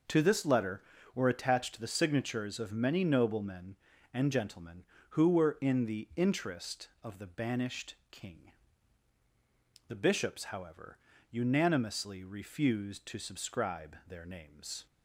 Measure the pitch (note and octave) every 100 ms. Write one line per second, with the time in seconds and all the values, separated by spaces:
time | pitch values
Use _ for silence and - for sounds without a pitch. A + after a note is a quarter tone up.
0 | - D#3 D#3 G#3 E3 A#2+ F#2+ G2 _ -
1 | - B2+ B2+ B2 C3+ B2+ - - A2+ -
2 | E3 C#3 - A#2 G#2 G2 G#2+ G#2+ B2+ F3
3 | F3+ C3+ A#2 G#2+ G2+ F#2 F#2 F#2+ _ _
4 | _ B2 C#3+ C3 G#2 - E2+ F2 - -
5 | _ D3+ E3 F3 D#3 - C3 B2+ A2+ A2
6 | - - F#3 F#3 G#2+ F2 - - - _
7 | A#2 G2 G2 F2 A2+ B2 B2+ - - -
8 | _ - G2 D#2 C2+ _ _ _ _ _
9 | _ _ _ _ _ _ _ - _ G#2
10 | G2+ G3+ G#2+ - - G2+ F2 D#2 - -
11 | _ - _ A2+ B2 C#3 F3 D3+ G#2+ -
12 | G#2 F#2+ F#2 G2+ G2 - C#3+ G#2+ G2+ G2
13 | - G#2+ - F#2+ - - G2+ E2+ D#2 -
14 | - F2+ E2+ F#2 D2+ D2 - - - _